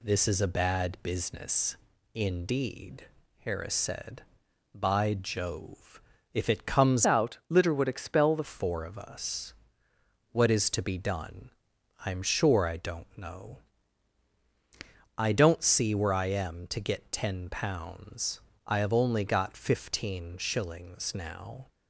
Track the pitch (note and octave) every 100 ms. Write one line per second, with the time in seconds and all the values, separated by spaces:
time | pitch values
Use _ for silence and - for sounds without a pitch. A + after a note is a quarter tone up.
0 | G#2+ G2+ - G2 G2 F2 F#2 F#2 F2+ F2+
1 | - F2+ - - - - - - _ _
2 | _ A2+ G2 F2 F2 B2+ B2 - F#2 C3
3 | - - _ _ - F#2+ - - - -
4 | - - - _ _ _ _ G#2 G2 G2
5 | G#2+ G2+ F#2+ - F2+ D#2 F2+ - - -
6 | _ _ _ A2+ - G#2+ - - C3 B2+
7 | G3+ B2+ F#2 - _ F3 F3 C#3 C3 -
8 | - D#3 D3+ D#3 D3 - F#2 E2+ E2 G2+
9 | - - - - - - _ _ _ _
10 | _ _ _ A2+ A#2+ G#2+ - - G2 F#2
11 | G2+ E2+ - F#2+ A#2+ _ _ _ _ _
12 | - F#2 F#2 - D#3 A2+ E2+ E2 - E2
13 | - - E2+ F2+ A2 C3+ _ _ _ _
14 | _ _ _ _ _ _ _ - - -
15 | _ - A2 G#2 D3+ E3 - - A2+ G#2
16 | G2+ F#2+ F#2+ G2 F2+ F2 F2 A#2+ G#2 G2
17 | - - G#2+ F#2+ F2+ - G#2 F2+ E2+ F2+
18 | - A#2+ - - - _ - G#2 G#2 A2+
19 | B2 A2 G2 G2 F#2 - - B2 - -
20 | G#2+ F#2 E2+ F2 - B2+ F2+ E2+ F2 F#2
21 | - G2 D#2+ F2 G2 C3 C3 _